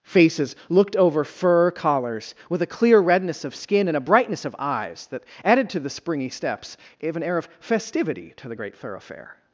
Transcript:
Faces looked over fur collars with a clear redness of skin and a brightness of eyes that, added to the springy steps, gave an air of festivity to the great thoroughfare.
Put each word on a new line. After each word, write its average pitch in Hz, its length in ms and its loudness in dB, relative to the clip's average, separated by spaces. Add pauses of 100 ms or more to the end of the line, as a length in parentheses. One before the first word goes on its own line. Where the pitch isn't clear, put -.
Faces 160 520 2 (140)
looked 196 260 2
over 160 280 2
fur 175 480 2
collars 131 640 -4 (160)
with 170 120 -2
a 175 60 -2
clear 233 320 6
redness 180 440 2
of 139 120 -8
skin 202 320 0
and 160 80 0
a 143 60 0
brightness 196 440 2
of 131 120 -8
eyes 107 540 -6
that, 131 120 -10 (200)
added 233 260 2
to 180 100 -4
the 139 100 -6
springy 139 400 -6
steps, - 480 -8 (220)
gave 156 160 -6
an 165 80 -4
air 175 140 -2
of 160 100 -4 (120)
festivity 226 760 -4
to 131 120 -16
the 117 60 -8
great 110 220 -10
thoroughfare. - 640 -14 (140)